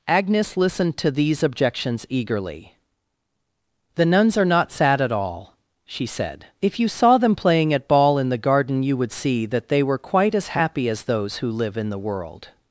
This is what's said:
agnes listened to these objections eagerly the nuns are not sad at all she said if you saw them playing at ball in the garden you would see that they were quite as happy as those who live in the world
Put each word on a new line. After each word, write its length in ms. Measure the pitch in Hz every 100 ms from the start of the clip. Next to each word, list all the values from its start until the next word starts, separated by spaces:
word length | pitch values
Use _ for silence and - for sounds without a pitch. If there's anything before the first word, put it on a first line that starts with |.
| -
agnes 480 | 180 196 214 214
listened 420 | - 185 - 175 -
to 140 | 160
these 320 | 135 151 151
objections 600 | 156 120 131 - 127 117 -
eagerly 680 | 131 107 107 92 78 - _ _ _ _ _ _ _ _ _ _ _ _
the 100 | -
nuns 320 | 170 185 226 214
are 80 |
not 260 | 180 175 -
sad 300 | - 147 139
at 100 | 127
all 440 | 107 98 87 98 _ _ _
she 200 | _ -
said 400 | 123 - 87 73 - _
if 180 | 202 -
you 80 | 233
saw 300 | - 240 254
them 180 | 233
playing 380 | 208 185 165 156
at 140 | 143 -
ball 300 | 143 143 143
in 120 | 131
the 80 | 123
garden 460 | 135 139 131 135
you 120 | 135
would 160 | 131 120
see 340 | - 143 120 110
that 200 | 123 -
they 160 | 143
were 140 | 139 135
quite 360 | - 185 208
as 160 | 208 -
happy 380 | - 160 - 120
as 160 | 110
those 340 | - 113 101 -
who 140 | 123
live 240 | 113 110
in 140 | 107 107
the 100 | 101
world 520 | 104 98 82 - - _ _